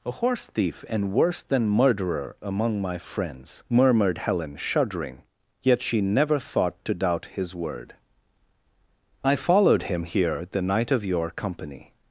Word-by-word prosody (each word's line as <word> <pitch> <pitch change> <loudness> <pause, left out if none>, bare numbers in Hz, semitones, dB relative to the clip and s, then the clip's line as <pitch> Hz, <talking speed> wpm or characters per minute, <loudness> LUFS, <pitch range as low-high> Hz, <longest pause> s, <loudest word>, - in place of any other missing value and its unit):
"A - - -4
horse 245 -1 -1
thief - - -2
and 100 -3 -2
worse 175 +10 +3
than 125 -6 0
murderer 100 - +1
among 105 +1 -1
my 90 -2 -3
friends!" 75 -7 -7
murmured 120 -8 +4
Helen, 75 -5 -3
shuddering, 65 -1 -2 0.4
yet 125 -2 +4
she 115 -3 +1
never 145 +10 +2
thought - - -2
to - - 0
doubt 85 -2 -1
his 95 -2 -6
word. 80 -9 -7 1.3
"I 135 +1 +4
followed 185 +8 +4
him 85 -3 -3
here 85 -1 -1
the 95 +2 -3
night 100 +7 0
of 125 -6 +2
your 85 -3 -1
company." 85 -7 -8
100 Hz, 150 wpm, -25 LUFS, 85-120 Hz, 1.3 s, murmured